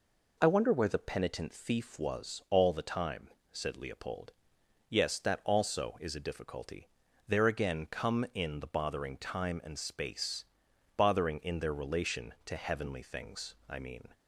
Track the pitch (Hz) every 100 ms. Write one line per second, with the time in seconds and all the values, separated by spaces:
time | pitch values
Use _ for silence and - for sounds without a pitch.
0 | _ _ _ _ 160 196 240 160 104 -
1 | - 98 90 - 80 - - 117 - -
2 | 73 64 - - _ 95 90 78 - -
3 | 82 58 - - _ - - - 64 55
4 | - 50 - _ _ _ _ _ _ 107
5 | 78 - 104 95 - 104 101 - 62 -
6 | 82 76 73 - - 64 - 50 - _
7 | _ _ - 104 110 110 101 80 - -
8 | 117 117 127 - 82 73 - 78 76 71
9 | 69 65 - 95 90 85 - 76 - -
10 | 71 - - - - _ _ _ _ -
11 | 104 95 82 76 87 85 78 73 71 76
12 | - - 58 - - 80 - 76 73 65
13 | - 65 57 - - - - 67 64 62
14 | - -